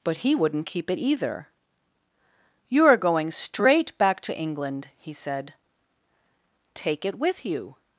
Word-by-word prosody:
But 165 -1 -2
he 265 - +2
wouldn't 155 - 0
keep 175 -1 -6
it 185 - -1
either. 280 +3 -2 1.2
"You 300 +5 +6
are 280 -4 +10
going 165 -5 0
straight 275 - +2
back 195 -2 +3
to - - -6
England," 145 -3 -6
he 155 - -14
said. 140 -1 -8 1.2
"Take 150 +1 -4
it 195 - -4
with 360 +5 -2
you. - - -6
170 Hz, 145 wpm, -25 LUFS, -, 1.2 s, are